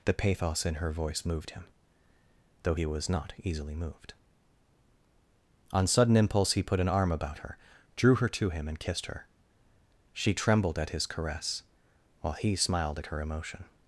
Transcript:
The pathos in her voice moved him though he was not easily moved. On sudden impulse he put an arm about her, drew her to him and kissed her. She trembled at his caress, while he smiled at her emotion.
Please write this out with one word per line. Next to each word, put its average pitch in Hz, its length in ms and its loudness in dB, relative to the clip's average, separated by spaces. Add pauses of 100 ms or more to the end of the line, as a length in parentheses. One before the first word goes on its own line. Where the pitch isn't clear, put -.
The 95 80 2
pathos 87 520 0
in 85 100 0
her 80 160 -2
voice 78 340 -4
moved 82 260 -2
him - 160 -16 (960)
though 85 120 2
he 80 120 0
was 76 240 -4
not 87 240 -2 (100)
easily 76 320 -4
moved. 80 400 -10 (1600)
On 95 140 4
sudden 117 300 6
impulse 104 360 4
he 98 100 0
put 92 180 0
an 90 80 2
arm 92 220 2
about 73 280 -4
her, - 180 -12 (380)
drew 127 220 6
her 120 120 0
to 104 200 -2
him 80 180 -4
and 78 120 -6
kissed - 280 -6
her. - 200 -12 (840)
She - 200 0
trembled 95 460 2
at 78 100 -2
his - 180 -4
caress, - 560 -6 (580)
while 80 120 -2
he 104 220 0
smiled 82 440 0
at - 80 -10
her 76 140 -6
emotion. 78 440 -6 (220)